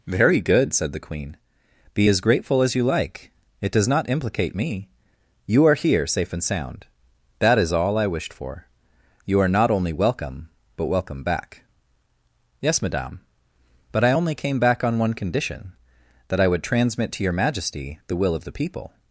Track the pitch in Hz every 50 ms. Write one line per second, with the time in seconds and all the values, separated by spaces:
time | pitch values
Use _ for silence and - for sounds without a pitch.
0 | _ - 90 104 117 147 190 202 175 - 90 117 135 - - - 82 73 76 78
1 | - - 78 76 71 71 82 _ _ _ _ _ _ _ _ _ _ - _ 104
2 | 104 104 101 92 90 110 123 185 - - 139 131 131 127 - 127 120 127 160 160
3 | 90 - - - - - _ _ _ _ _ _ 107 98 - 110 98 113 139 156
4 | - - 127 156 139 110 - - 95 76 - 90 127 165 113 95 98 _ _ _
5 | _ _ _ _ _ _ _ _ _ - 104 131 160 160 147 - - 165 123 82
6 | 71 - - 98 87 - - 87 - - 104 87 69 64 - - - _ _ _
7 | _ _ _ _ _ _ _ _ 107 110 123 113 90 80 85 82 85 98 104 110
8 | 107 101 85 80 - - - - 67 65 67 - - _ _ _ _ _ _ _
9 | _ _ _ _ _ - 95 98 95 92 92 104 117 120 110 98 92 85 78 73
10 | 98 117 - - 78 69 65 69 76 - _ _ _ _ _ - 82 71 87 92
11 | - - 71 67 67 87 85 - - _ - - _ _ _ _ _ _ _ _
12 | _ _ _ _ _ _ _ _ _ _ _ _ - 147 165 - - 90 - 71
13 | 64 65 - 92 _ _ _ _ _ _ _ _ _ _ _ _ _ _ - 110
14 | 113 123 131 160 175 165 147 - - 143 139 127 120 123 120 - - 120 117 113
15 | 113 113 113 - 104 90 78 - - - - - - 95 - _ _ _ _ _
16 | _ _ _ _ _ _ 95 92 95 92 87 85 - - 123 120 123 120 - -
17 | 113 - - - 98 92 87 90 104 147 127 101 - - - 78 67 69 71 -
18 | _ - 92 87 95 92 82 76 - - - - 143 180 - - - - _ _
19 | _ _